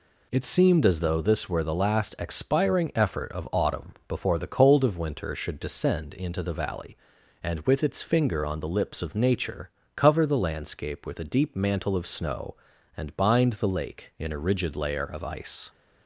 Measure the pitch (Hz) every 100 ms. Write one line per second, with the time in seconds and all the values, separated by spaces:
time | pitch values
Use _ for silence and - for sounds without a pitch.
0 | _ _ _ 127 - - 185 175 107 80
1 | 80 80 82 110 - 85 78 82 101 110
2 | 107 - - - - 156 196 185 165 -
3 | 107 - 65 90 90 92 76 - - -
4 | _ 85 98 85 85 - 135 147 131 87
5 | 80 76 80 76 - 73 78 - 147 82
6 | 78 - 90 90 85 78 73 50 50 -
7 | _ _ _ _ 85 85 101 135 151 -
8 | - 165 147 80 73 78 80 95 98 -
9 | 85 104 127 127 - 76 - _ _ -
10 | 143 151 151 143 87 78 - - 76 71
11 | - - 78 127 147 98 101 98 - 92
12 | 85 - 80 64 - - _ _ _ -
13 | 76 - 98 120 127 110 101 90 71 -
14 | - _ 78 76 80 95 87 76 73 71
15 | 71 85 85 85 - - - _ _ _